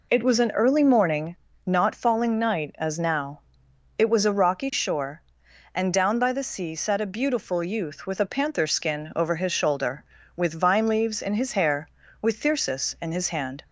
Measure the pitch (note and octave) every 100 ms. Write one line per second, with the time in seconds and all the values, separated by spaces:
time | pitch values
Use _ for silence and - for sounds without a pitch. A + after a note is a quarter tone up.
0 | _ A#3+ B3 A3+ A#3 - A#3+ D4 C#4+ A#3+
1 | F3 D3+ D#3+ F3+ _ _ - F#3 G3+ -
2 | A#3+ A3+ A#3 A3 A3+ F3 D3 - D#3+ D#3
3 | E3 D#3 C#3 D3 _ _ _ _ _ -
4 | A3 A3 G#3 G3+ F3+ - C4+ - - D#3
5 | C#3 D#3+ _ _ _ - - F3 F#3+ F3+
6 | F#3+ A#3 B3 B3+ C4+ - E3 D#3+ - G3+
7 | G#3 G#3 C4+ A#3+ - F3 E3+ A3 D#3 -
8 | - F#3+ G3 - D4+ A#3 D#3 - D#3+ D3+
9 | D#3 D#3 D#3+ D#3+ F3+ - D#3 C#3 C3 C#3+
10 | _ - - - F3 D#3+ F3+ G3+ A3 A3
11 | A3+ G#3+ G3 G#3 C4 G3+ D#3+ D3 - _
12 | - _ A3+ A3 G3 D4+ - C3 - -
13 | E3 E3+ F3 D#3+ C3 C#3 _